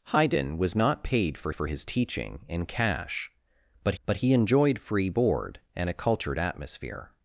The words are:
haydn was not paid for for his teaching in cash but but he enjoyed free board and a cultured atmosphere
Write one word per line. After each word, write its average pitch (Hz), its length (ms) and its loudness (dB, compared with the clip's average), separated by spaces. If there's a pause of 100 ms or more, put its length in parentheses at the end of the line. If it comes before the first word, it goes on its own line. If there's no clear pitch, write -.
haydn 80 500 2
was 87 180 2
not 113 280 2
paid 95 340 0
for 78 160 -6
for 76 160 -4
his 73 180 -2
teaching 64 640 -4
in 85 180 -4
cash - 680 -4 (500)
but 98 220 0
but 104 140 -2
he 127 160 4
enjoyed 127 440 4
free 95 320 0
board 101 500 0 (160)
and 87 140 -2
a 85 40 -4
cultured 107 440 -2
atmosphere - 760 -6 (120)